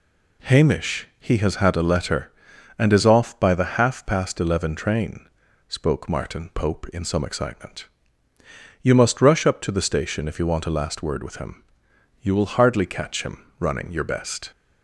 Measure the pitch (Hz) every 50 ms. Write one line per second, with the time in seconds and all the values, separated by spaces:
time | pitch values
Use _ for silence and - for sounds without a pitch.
0 | _ _ _ _ _ _ _ _ - - 127 139 156 147 95 80 - - - -
1 | - _ _ _ - - 127 101 107 98 - - 101 92 87 87 85 85 87 87
2 | - - - 69 - - _ _ _ - - - - - - - 113 107 104 98
3 | 98 113 110 117 117 - - _ 110 95 92 85 87 - - - 117 131 131 -
4 | _ - 107 95 92 - - - 90 85 85 85 87 80 80 - - 104 107 117
5 | 101 - - - - _ _ _ _ _ _ _ _ _ - - - 82 71 -
6 | - - 87 67 - - - 80 80 82 _ - - 78 82 - - - - 85
7 | 87 - - 82 69 - - - - - - _ - - _ - - _ _ _
8 | _ _ _ _ _ _ _ _ _ - - - - - _ _ _ 127 127 127
9 | 120 113 - - 127 139 165 - - 151 131 - - - 98 98 - - - 73
10 | 69 - - - 76 78 - - 85 82 82 80 80 82 78 76 73 76 - -
11 | - 78 69 64 60 - - - - - - - _ _ _ _ _ _ _ _
12 | _ _ _ _ _ 98 95 101 104 98 - - 123 123 120 107 92 - - -
13 | 78 - - - - - - - _ _ _ _ 87 78 69 53 - - 87 80
14 | 69 - 62 50 - - - - - - _ _ _ _ _ _